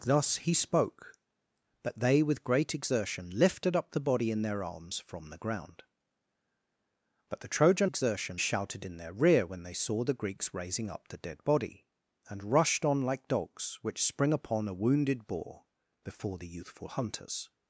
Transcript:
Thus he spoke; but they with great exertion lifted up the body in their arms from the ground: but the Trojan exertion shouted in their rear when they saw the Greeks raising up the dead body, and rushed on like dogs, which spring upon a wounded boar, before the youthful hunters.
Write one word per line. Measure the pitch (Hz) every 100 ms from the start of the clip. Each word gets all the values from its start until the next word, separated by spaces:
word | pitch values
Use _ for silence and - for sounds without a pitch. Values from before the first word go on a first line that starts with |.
Thus | 120 147 - -
he | -
spoke; | 170 - 170 - _ - _ _ _ _ _ _ _
but | - -
they | 123 143
with | 151 143
great | - 127 160
exertion | 147 - 123 101 - 87
lifted | 95 185 - 180
up | 175 -
the | 156
body | 139 123 113
in | 107
their | 107 104
arms | 90 82 85 -
from | - 87 78
the | 82
ground: | 110 107 80 85 _ _ _ _ _ _ _ _ _ _ _ _ _ _ _
but | -
the | -
Trojan | - 160 190
exertion | 196 - 127 101 - 87
shouted | - 104 98 101
in | 95 85
their | 82
rear | 98 165 147 87
when | 92
they | 87
saw | 87 - 107
the | 123 127
Greeks | 101 98 -
raising | 92 90 90 107
up | 80 _
the | 85
dead | 87 76
body, | - 147 110 - _ _ _ _ -
and | 101 101
rushed | 139 165 -
on | 151 143
like | 127 135 _
dogs, | 123 80 - - -
which | 110 -
spring | - - 143
upon | 151 - 110 104
a |
wounded | 92 113 143 139 131 107
boar, | 87 - 80 _ _ _ _
before | - - 104 92
the | 87
youthful | 82 - - 85
hunters. | - 110 - - - - _